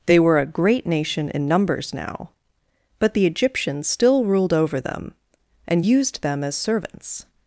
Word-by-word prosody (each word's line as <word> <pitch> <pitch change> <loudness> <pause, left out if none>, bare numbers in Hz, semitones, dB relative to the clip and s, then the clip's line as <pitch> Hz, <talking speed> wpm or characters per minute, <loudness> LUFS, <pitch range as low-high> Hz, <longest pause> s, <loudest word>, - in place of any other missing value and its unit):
They 170 0 +7
were 165 -2 +5
a 140 - 0
great 190 - 0
nation 155 -2 -2
in 145 -1 -4
numbers 180 +6 0
now, - - -10 0.7
but 220 -1 +1
the 195 -4 +3
Egyptians 160 - -2
still 255 +7 +3
ruled 195 -4 +1
over 155 -4 +1
them, - - -9 0.5
and 170 +1 +1
used 260 +5 +2
them 145 -1 -3
as 140 0 -4
servants. 220 +8 -5
170 Hz, 160 wpm, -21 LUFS, 150-215 Hz, 0.7 s, They